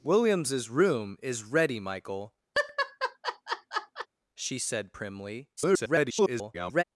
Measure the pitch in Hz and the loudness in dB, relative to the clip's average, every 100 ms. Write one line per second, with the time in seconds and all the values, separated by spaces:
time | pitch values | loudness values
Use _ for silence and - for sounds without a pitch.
0 | 131 202 226 190 131 131 110 127 190 127 | 4 4 4 2 2 -2 0 4 4 4
1 | 101 98 131 120 107 151 160 113 95 95 | -4 -8 -6 -6 0 2 2 0 -6 -6
2 | - 98 104 _ _ - 571 - 539 - | -6 -8 -8 _ _ -4 -2 -4 -6 -4
3 | 523 - - - - 453 _ 427 427 - | -8 -6 -10 -10 -10 -10 _ -8 -8 -12
4 | - _ _ - - 127 - 113 98 - | -12 _ _ -10 -6 -4 -2 -4 -4 -10
5 | 104 98 101 113 143 - 160 196 113 156 | -10 -8 -10 -10 -12 -2 2 2 4 2
6 | 135 - 196 120 104 - 90 143 175 | 4 4 2 2 -4 -6 -2 0 0